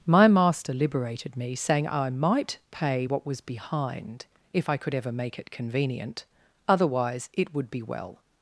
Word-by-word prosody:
My 185 +6 +11
master 180 -8 +5
liberated 135 -1 -2
me, 125 +1 -5
saying 145 +3 +1
I 135 -4 -1
might 165 - +1
pay 130 -5 -1
what 140 +2 -2
was 135 -4 -5
behind 125 -2 -6 0.3
if 170 -4 +1
I 145 - +2
could 150 +1 -5
ever 130 -2 -3
make 125 0 -5
it - - -15
convenient, 125 +1 -4 0.4
otherwise 125 -11 +2
it 185 -5 -1
would 140 -5 -3
be 125 - -6
well. 110 - -9
135 Hz, 165 wpm, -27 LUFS, 125-155 Hz, 0.4 s, My